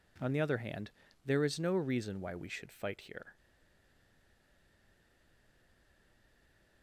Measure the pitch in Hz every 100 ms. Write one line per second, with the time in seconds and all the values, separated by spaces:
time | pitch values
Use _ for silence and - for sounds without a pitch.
0 | _ - 127 143 156 123 113 - 104 -
1 | - - 135 139 147 151 170 185 135 123
2 | 104 98 92 90 92 - - - 101 101
3 | - - - - _ _ _ _ _ _
4 | _ - _ _ _ _ _ _ _ _
5 | _ _ _ - _ _ _ _ _ -
6 | _ _ _ _ _ _ _ _